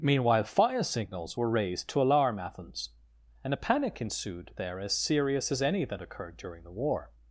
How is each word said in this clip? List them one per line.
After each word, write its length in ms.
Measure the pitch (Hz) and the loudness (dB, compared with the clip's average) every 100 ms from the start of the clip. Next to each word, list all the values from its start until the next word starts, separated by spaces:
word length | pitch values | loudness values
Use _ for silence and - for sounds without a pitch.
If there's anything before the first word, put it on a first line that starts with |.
Meanwhile 420 | 143 139 120 113 | 4 4 6 4
fire 360 | 107 - 233 254 | 4 4 4 2
signals 560 | - 120 101 92 82 | -2 -2 -4 -6 -6
were 160 | - 117 | -2 2
raised 380 | 113 98 90 - | 2 2 -2 -2
to 120 | 143 | 2
alarm 380 | 131 147 131 104 | 4 4 4 0
Athens, 520 | 90 - 85 - - - _ _ _ _ | -8 -10 -14 -12 -14 -16 _ _ _ _
and 100 | 131 | -4
a 40 | |
panic 440 | 139 - 240 - - | -4 0 0 0 -4
ensued 540 | 113 - 104 87 - - | -6 -4 -6 -8 -10 -8
there 220 | 92 92 | -6 -6
as 140 | 101 | -4
serious 580 | - - 147 139 139 - | -2 0 2 2 0 -2
as 120 | 131 | 0
any 220 | 139 196 | 0 0
that 180 | 139 98 | -2 -6
occurred 340 | 85 - 87 - | -8 -10 -12 -10
during 260 | 90 85 | -12 -12
the 60 | 82 | -12
war. 400 | 92 143 98 - - _ | -4 -2 -2 -4 -20 _